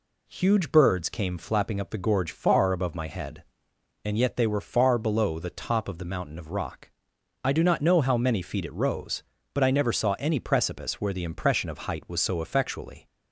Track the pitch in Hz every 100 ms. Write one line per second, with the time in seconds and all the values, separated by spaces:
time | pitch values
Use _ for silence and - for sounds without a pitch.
0 | _ _ _ - 185 208 165 156 131 92
1 | 85 - 95 87 - 107 101 101 98 104
2 | 107 101 90 - - 147 95 92 90 80
3 | 80 92 71 73 _ _ _ _ _ _
4 | 107 107 123 - 113 104 - 120 131 120
5 | 110 107 104 80 87 - - 117 - 85
6 | 90 92 78 78 78 98 71 - - _
7 | _ _ _ _ 135 143 175 170 151 180
8 | 131 120 127 107 - 101 82 82 131 76
9 | - - _ _ _ - 131 139 120 -
10 | 107 98 147 147 - 85 - - 69 -
11 | 101 90 85 76 143 131 85 78 - 82
12 | - 87 - 87 80 135 127 - 64 69
13 | _ _ _